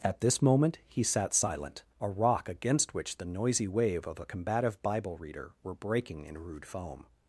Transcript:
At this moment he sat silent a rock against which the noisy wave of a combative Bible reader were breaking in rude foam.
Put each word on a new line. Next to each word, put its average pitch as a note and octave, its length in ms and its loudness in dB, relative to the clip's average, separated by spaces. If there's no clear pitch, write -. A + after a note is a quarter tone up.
At F#2+ 180 0
this A#2+ 200 4
moment C#3+ 460 6
he - 160 -2
sat G#2+ 300 0
silent D2 500 0
a G#2 100 -2
rock A2 400 2
against A#2+ 460 0
which - 220 -6
the F#2 80 -8
noisy G#2+ 420 0
wave F#2 400 0
of D#2+ 120 -8
a E2+ 60 -10
combative G#2+ 560 -2
Bible G2 380 -2
reader D2+ 340 -12
were F#2 120 -8
breaking G2+ 500 -4
in D2+ 140 -12
rude D#2+ 260 -12
foam. E2 420 -10